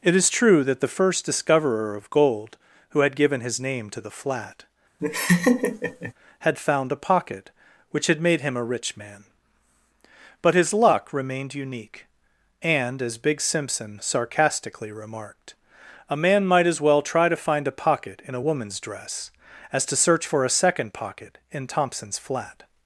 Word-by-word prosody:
It 175 0 +4
is 190 -1 +6
true 200 - +6
that 135 -1 -1
the - - 0
first 190 -1 0
discoverer 110 -10 +1
of 105 0 -14
gold, 115 -8 +1 0.3
who 145 - +1
had 140 -1 +2
given 145 -3 +2
his 120 0 -3
name 125 -5 -6
to - - -10
the - - -13
Flat, - - -8 1.7
had - - 0
found 140 -3 -1
a 145 - -2
"pocket," 175 - -1 0.4
which 150 - -1
had 165 -2 +2
made 170 -2 +3
him 145 -4 -4
a 120 - -3
rich 120 -2 -5
man; 105 0 -18 1.2
but 170 -1 +4
his 180 0 +4
luck 220 -5 +4
remained 135 -1 -6
unique, 130 -6 -11 0.6
and 135 -5 0
as 115 -1 -5
Big 150 +4 -1
Simpson 115 -9 -2
sarcastically 120 -3 -1
remarked, 110 0 -15 0.6
"A 145 - -3
man 190 +5 +4
might 180 -1 +5
as 165 -3 +1
well 145 -1 +4
try 170 +1 +3
to 165 - 0
find 150 -2 -2
a 135 - -5
pocket 130 -11 -1
in 135 - -11
a 125 - -5
woman's 120 -9 -3
dress - - -9 0.4
as 135 0 +1
to 140 - -2
search 165 +3 +4
for 130 - +1
a 130 - -1
second 180 - +2
pocket - - -12
in 135 -3 -9
Thompson's 120 -8 -4
Flat." - - -9
140 Hz, 165 wpm, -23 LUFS, 120-160 Hz, 1.7 s, is